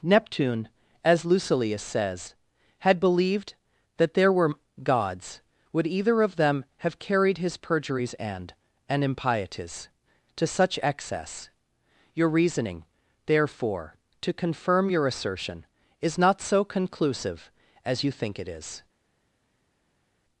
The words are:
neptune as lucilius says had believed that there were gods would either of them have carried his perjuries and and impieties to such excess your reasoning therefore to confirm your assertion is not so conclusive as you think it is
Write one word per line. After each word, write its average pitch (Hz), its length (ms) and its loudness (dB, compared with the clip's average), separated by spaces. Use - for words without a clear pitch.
neptune 147 640 2
as 170 200 6
lucilius 135 580 2
says 95 500 -4
had 185 200 4
believed 185 540 2
that 165 180 2
there 190 180 6
were 170 220 2
gods 107 600 -2
would 160 120 0
either 202 360 2
of 202 140 0
them 143 280 2
have 170 200 -4
carried 196 380 2
his 170 220 -4
perjuries 135 560 -2
and 92 400 -8
and 139 160 2
impieties 117 880 -4
to 165 100 0
such - 360 0
excess - 680 -6
your 165 160 2
reasoning 139 560 0
therefore 120 720 0
to 180 100 -2
confirm 180 560 0
your 165 180 2
assertion 92 600 -6
is 160 160 -2
not 180 240 4
so 202 240 0
conclusive 147 840 -4
as 123 180 -4
you 139 80 0
think 110 280 -8
it 90 100 -10
is 82 340 -14